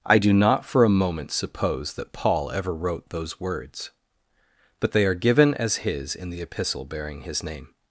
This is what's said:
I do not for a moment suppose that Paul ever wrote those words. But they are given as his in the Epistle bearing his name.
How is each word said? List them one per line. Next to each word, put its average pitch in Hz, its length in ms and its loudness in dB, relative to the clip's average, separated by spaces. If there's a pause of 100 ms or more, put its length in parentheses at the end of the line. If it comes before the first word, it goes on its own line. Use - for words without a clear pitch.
I 107 120 6
do 101 160 6
not 107 320 4
for 131 180 4
a 110 60 6
moment 90 420 0
suppose - 600 -4
that - 200 -10
Paul 80 380 -2
ever 92 220 -4
wrote 82 360 -4
those 82 300 -8
words. 87 520 -8 (880)
But - 140 0
they 107 120 4
are 95 80 2
given 120 420 4
as 113 220 -2
his 71 380 -4
in 90 140 -8
the 87 120 -8
Epistle - 440 -6
bearing 76 360 -8
his 78 220 -6
name. 78 260 -10 (200)